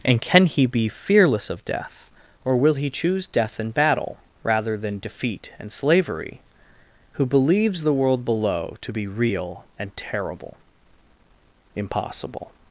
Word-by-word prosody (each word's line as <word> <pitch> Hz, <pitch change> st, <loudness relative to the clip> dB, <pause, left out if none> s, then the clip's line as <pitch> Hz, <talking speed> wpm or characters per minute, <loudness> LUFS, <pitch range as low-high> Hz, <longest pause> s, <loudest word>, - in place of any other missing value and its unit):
And 125 Hz, -3 st, +4 dB
can 180 Hz, +7 st, +7 dB
he 140 Hz, -5 st, +3 dB
be 120 Hz, -3 st, 0 dB
fearless 175 Hz, -, +4 dB
of -, -, -8 dB
death, -, -, -7 dB, 0.4 s
or 130 Hz, 0 st, +1 dB
will 150 Hz, +5 st, +5 dB
he 145 Hz, 0 st, -3 dB
choose 180 Hz, +7 st, -1 dB
death 115 Hz, -1 st, -1 dB
in 110 Hz, 0 st, -4 dB
battle 150 Hz, +5 st, +1 dB, 0.3 s
rather 110 Hz, -1 st, 0 dB
than 105 Hz, -1 st, -6 dB
defeat -, -, -7 dB
and 105 Hz, -, -11 dB
slavery, 160 Hz, +9 st, +1 dB, 0.7 s
who 140 Hz, -, 0 dB
believes 165 Hz, +8 st, +2 dB
the 150 Hz, -1 st, +3 dB
world 130 Hz, -2 st, +1 dB
below 110 Hz, -7 st, -2 dB
to -, -, -7 dB
be 105 Hz, -2 st, -5 dB
real 100 Hz, -4 st, -3 dB
and 100 Hz, -1 st, -9 dB
terrible? -, -, -7 dB, 1.2 s
Impossible. 105 Hz, -2 st, -5 dB
125 Hz, 140 wpm, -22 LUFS, 110-150 Hz, 1.2 s, can